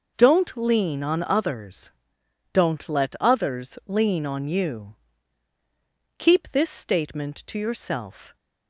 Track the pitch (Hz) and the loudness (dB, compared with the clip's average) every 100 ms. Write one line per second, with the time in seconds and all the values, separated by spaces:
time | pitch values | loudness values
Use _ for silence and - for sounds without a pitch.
0 | _ - 247 339 359 240 233 226 185 139 | _ 6 6 6 2 -2 0 2 0 -2
1 | 143 160 - 208 185 120 101 - - _ | -2 -2 0 0 0 -6 -10 -14 -18 _
2 | _ _ _ _ _ 190 170 156 - 147 | _ _ _ _ _ 2 2 0 -4 -2
3 | 135 - 214 254 165 127 127 - - 202 | -2 0 2 2 0 -4 -10 -16 -6 0
4 | 220 175 147 139 143 180 175 113 101 - | 0 0 -2 -4 -4 -2 -2 -6 -12 -20
5 | _ _ _ _ _ _ _ _ _ _ | _ _ _ _ _ _ _ _ _ _
6 | _ _ - 359 - 262 320 - - 180 | _ _ 4 4 2 -2 -2 -4 -2 -2
7 | 151 147 143 147 - 208 208 240 - 139 | -2 -6 -8 -10 -10 -6 -6 -6 -6 -6
8 | 104 - - _ _ _ | -6 -16 -20 _ _ _